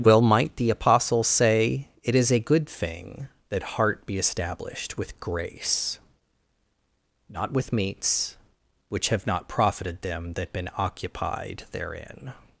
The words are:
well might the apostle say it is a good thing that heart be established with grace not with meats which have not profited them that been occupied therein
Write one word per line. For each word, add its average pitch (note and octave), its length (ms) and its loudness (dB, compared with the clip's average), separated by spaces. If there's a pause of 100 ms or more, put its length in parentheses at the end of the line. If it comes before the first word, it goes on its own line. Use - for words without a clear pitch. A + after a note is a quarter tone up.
well A2 180 10
might A#2+ 340 4
the A#2 160 0
apostle A#2 520 4
say A#2 640 2 (160)
it A#2+ 120 0
is B2 160 4
a A#2+ 80 4
good D3+ 280 2
thing E2+ 600 -10 (220)
that F#2+ 120 -2 (160)
heart G#2+ 300 0
be G2 100 -4
established - 800 -4
with - 220 -8
grace - 800 -4 (1300)
not G2+ 220 -6
with B2+ 200 -2
meats - 640 -2 (540)
which - 200 -2
have G#2+ 180 -2
not F2+ 200 -2
profited F#2+ 540 0
them E2+ 320 -6
that F2 200 -6
been F2+ 220 -6
occupied - 960 -6
therein E2 600 -10 (260)